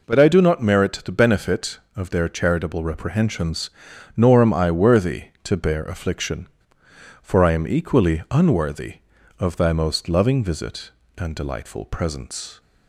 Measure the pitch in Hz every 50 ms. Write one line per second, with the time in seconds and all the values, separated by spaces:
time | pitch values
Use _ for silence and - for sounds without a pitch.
0 | _ - 117 131 143 160 165 185 185 170 135 - 120 104 101 101 98 95 - -
1 | - - 90 - 117 117 107 90 - - 90 - - - - - _ _ _ -
2 | 92 87 - 87 85 82 - - - 87 87 82 87 82 82 82 80 80 76 -
3 | - 85 82 107 113 107 - - 85 82 80 - - - _ _ - - - -
4 | - _ - - 113 127 127 120 117 113 98 82 90 85 85 82 95 120 123 110
5 | 90 87 64 55 - _ _ _ _ - 104 87 - 80 78 78 - - 85 -
6 | - 95 85 - - - 80 78 87 - _ _ _ _ _ _ _ _ _ -
7 | - - - _ _ - - 95 90 85 82 80 80 - 117 160 - - - 131
8 | 92 85 80 80 - _ - 147 185 175 117 82 76 71 73 - 57 57 - _
9 | _ _ _ _ _ _ _ _ 98 90 - - 87 82 82 80 80 78 78 -
10 | - - 85 90 98 123 135 135 110 90 80 - - 55 - - - - _ _
11 | _ _ _ - 87 82 76 - 78 69 65 57 - - - 55 52 _ - -
12 | 90 80 73 67 60 - - - - - - _ _ _ _ _ _